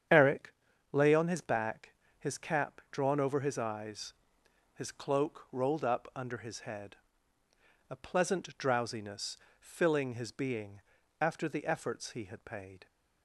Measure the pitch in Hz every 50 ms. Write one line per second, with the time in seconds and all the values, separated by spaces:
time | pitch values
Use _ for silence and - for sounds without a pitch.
0 | _ _ 170 156 135 135 - - - - _ _ _ _ _ _ _ _ - 143
1 | 147 151 151 156 165 170 180 151 - - 123 113 110 110 - - - - _ _
2 | _ _ _ _ - 147 - - - - 165 147 139 - _ - _ _ - -
3 | 139 135 143 143 139 135 139 143 135 147 123 127 117 110 107 107 107 107 104 -
4 | - - - _ _ _ _ _ _ _ _ _ _ _ _ - 135 - - -
5 | - - 139 139 147 - _ - - _ - 127 127 135 156 156 135 120 123 -
6 | _ - _ 135 127 123 120 107 107 117 104 - - 127 110 101 101 98 - _
7 | _ _ _ _ _ _ _ _ _ _ _ _ _ _ _ _ _ _ 135 _
8 | - - - 180 180 - 202 180 - - - _ - 135 123 120 120 113 - 113
9 | 101 104 101 101 - - - _ - _ _ _ _ - - - 180 165 151 147
10 | 135 127 117 117 123 107 - - 143 131 120 110 104 101 98 98 _ _ _ _
11 | _ _ _ _ 151 165 - - 175 156 143 151 - 151 160 - - 127 113 -
12 | - - - 123 107 90 117 107 _ - 117 104 95 95 95 92 - _ _ _
13 | _ _ _ _